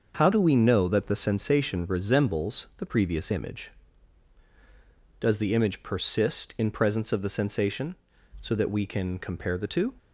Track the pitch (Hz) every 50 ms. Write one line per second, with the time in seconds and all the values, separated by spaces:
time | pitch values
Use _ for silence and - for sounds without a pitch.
0 | _ _ - - 156 185 202 220 185 165 139 123 113 120 123 104 90 87 101 101
1 | - - 101 - - 107 101 98 - - 143 147 135 - - 87 87 92 95 90
2 | 92 101 123 143 147 110 92 78 78 104 - - - - _ - 196 - - 117
3 | 98 85 85 78 - - 104 - - - - - - - - - _ _ _ _
4 | - _ _ _ _ _ _ - _ _ _ _ - - - - _ - _ _
5 | _ _ _ _ - 117 104 101 107 95 107 117 113 104 - - - - 101 92
6 | - - - 113 107 123 - - - - - - 113 107 - - 113 104 104 110
7 | 107 - 117 101 95 98 - - 104 101 - - 101 101 - - 135 165 185 _
8 | _ _ _ _ _ _ - - - - 113 101 101 87 101 104 101 - - 101
9 | 92 92 90 87 - - 90 - - 92 90 90 104 - - 165 202 262 - -
10 | _ _